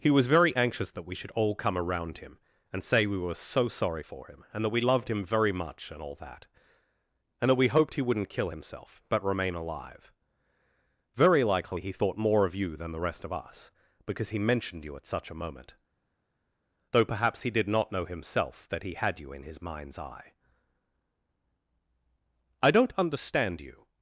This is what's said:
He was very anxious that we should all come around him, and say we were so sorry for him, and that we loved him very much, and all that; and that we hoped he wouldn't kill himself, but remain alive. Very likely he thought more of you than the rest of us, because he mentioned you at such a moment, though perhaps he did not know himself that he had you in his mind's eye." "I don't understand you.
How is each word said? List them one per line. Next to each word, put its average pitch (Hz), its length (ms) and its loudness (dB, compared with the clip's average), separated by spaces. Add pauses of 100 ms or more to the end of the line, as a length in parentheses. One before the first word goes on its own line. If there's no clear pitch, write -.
He 151 80 6
was 139 160 6
very 160 320 6
anxious 120 360 0
that 87 140 -10
we 90 80 -8
should - 180 -10
all 107 240 2
come 92 220 0
around 85 420 -2
him, - 200 -18 (320)
and 95 100 -4
say 113 240 2
we 101 120 -2
were 87 180 -2
so - 320 0
sorry 82 360 -2
for 65 240 -14
him, - 260 -20
and 107 100 -4
that 110 120 0
we 120 40 2
loved 123 300 2
him 104 160 -2
very 110 260 2
much, 87 400 -8
and 78 100 -12
all 71 140 -8
that; - 320 -16 (920)
and 123 80 2
that 131 120 4
we 127 60 6
hoped 147 280 4
he 143 60 0
wouldn't 110 340 0
kill 101 140 0
himself, - 600 -12
but 104 140 2
remain 95 320 0
alive. 76 560 -10 (1040)
Very 147 280 6
likely 92 380 0
he 95 100 -6
thought 95 240 0
more 107 300 6
of 87 80 -4
you 92 220 -2
than 82 160 -8
the 80 80 -6
rest 85 240 -4
of 82 80 -8
us, - 400 -10 (340)
because 104 240 -4
he 110 80 -4
mentioned 104 460 0
you 73 120 -10
at - 120 -16
such 87 240 -6
a 80 80 -10
moment, 73 340 -10 (1160)
though 117 140 6
perhaps 110 360 -2
he 123 80 -4
did 107 180 0
not 107 240 0
know 92 140 -2
himself 85 640 -6
that - 140 -6
he 95 100 -8
had 98 260 -2
you 69 140 -12
in 69 100 -12
his 78 180 -14
mind's 76 380 -10
eye." 67 320 -12 (2250)
"I 139 80 8
don't 226 260 4
understand 147 640 0
you. 67 280 -18 (140)